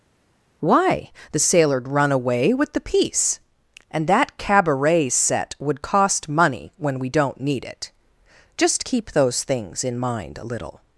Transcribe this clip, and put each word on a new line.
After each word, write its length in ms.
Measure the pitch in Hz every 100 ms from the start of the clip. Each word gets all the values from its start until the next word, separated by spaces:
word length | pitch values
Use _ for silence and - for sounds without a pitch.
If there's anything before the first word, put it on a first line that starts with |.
| _ _ _ _ _ _
Why, 500 | 151 269 359 - 143 - -
the 60 | 151
sailor'd 500 | - 180 156 131 127
run 240 | 143 143
away 400 | 139 123 123 143
with 180 | 254 294
the 80 | -
piece. 640 | - 403 - - - - _ _ _ - _
And 160 | 156 156
that 300 | 208 - -
cabaret 720 | - 202 165 135 147 170 131
set 480 | - - 123 - -
would 220 | 143 139
cost 480 | - 202 196 - -
money 420 | 147 165 120 73 _
when 200 | 147 131
we 120 | 131
don't 320 | 151 139 -
need 240 | 139 131
it 260 | - - - _ _ _ _ _ _ -
just 240 | 330 -
keep 300 | - 247 -
those 320 | 160 131 -
things 400 | - 127 98 -
in 120 | 131 120
mind 400 | 123 117 76 76
a 60 |
little." 380 | 113 117 80 - _